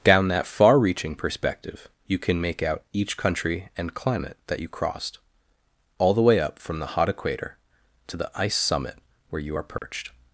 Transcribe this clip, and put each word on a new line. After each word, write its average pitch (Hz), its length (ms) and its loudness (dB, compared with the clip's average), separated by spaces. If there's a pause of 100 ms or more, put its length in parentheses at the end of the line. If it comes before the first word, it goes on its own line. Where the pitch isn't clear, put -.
Down 95 260 6
that 90 180 -2
far 120 320 6
reaching 92 340 0
perspective - 760 -6 (200)
you 95 100 -2
can 87 240 0
make 85 220 -4
out 78 180 -2 (100)
each - 260 -4
country 85 600 -2
and 85 160 -6
climate 110 420 -4 (120)
that 87 120 -4
you 82 80 -8
crossed, - 520 -6 (800)
all 95 160 4
the 113 80 4
way 117 160 6
up 73 180 -4
from 82 220 -8
the - 180 -6
hot 85 100 4
equator - 500 -6 (500)
to - 100 -10
the - 200 -6
ice 98 200 -2
summit 65 420 -2 (360)
where 80 100 -4
you 76 160 -4
are 76 80 -4
perched. - 480 -10 (220)